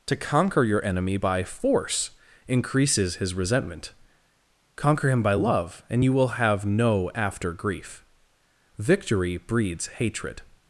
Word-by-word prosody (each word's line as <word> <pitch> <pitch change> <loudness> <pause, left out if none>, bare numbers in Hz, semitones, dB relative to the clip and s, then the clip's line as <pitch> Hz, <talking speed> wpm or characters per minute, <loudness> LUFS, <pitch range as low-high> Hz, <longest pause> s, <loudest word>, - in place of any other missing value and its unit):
To 140 - +1
conquer 150 +2 +2
your 105 -3 +1
enemy 95 -1 -1
by 95 -2 0
force - - 0 0.4
increases 125 -6 +2
his 95 -2 -4
resentment. 90 -1 -2 0.8
Conquer 145 -2 +2
him 125 -2 +3
by 100 -2 +3
love 100 -2 0
and 125 +3 +2
you 130 0 +4
will 130 -2 +2
have 105 -3 +2
no 100 -3 +2
after 100 -5 -3
grief. - - -7 0.7
Victory 105 - +1
breeds 100 -4 -2
hatred. - - -5
105 Hz, 130 wpm, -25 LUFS, 95-130 Hz, 0.8 s, you